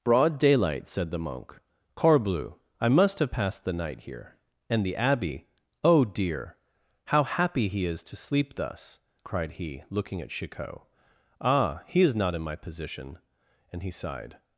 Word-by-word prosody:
"Broad 140 +5 +5
daylight!" 115 - +4
said 85 -2 -3
the 85 - -3
monk. 70 -6 -9 0.4
"Corbleu, 115 - +3 0.2
I 115 - +3
must 195 +9 +6
have 150 -6 +1
passed 100 -4 -3
the 95 - -1
night 80 -6 -6
here. - - -14 0.3
And 110 -3 +1
the 90 - -3
abbey! 115 - 0 0.4
Oh, 160 -4 +8
dear! 95 -6 -4 0.5
How 150 0 +4
happy 145 - 0
he 100 -1 -2
is 85 -2 -4
to - - -9
sleep 140 -1 -1
thus!" - - -7 0.2
cried 80 -2 -4
he, 75 -7 -9
looking 100 -2 -4
at - - -12
Chicot. - - -8 0.6
"Ah! 80 +6 +2
he 180 - +3
is 165 -10 +5
not 95 -5 0
in 85 - -4
my 80 -1 -5
position," 75 -5 -10 0.5
and 90 0 -9
he 95 - -5
sighed. 90 - -8
95 Hz, 165 wpm, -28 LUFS, 85-140 Hz, 0.6 s, Oh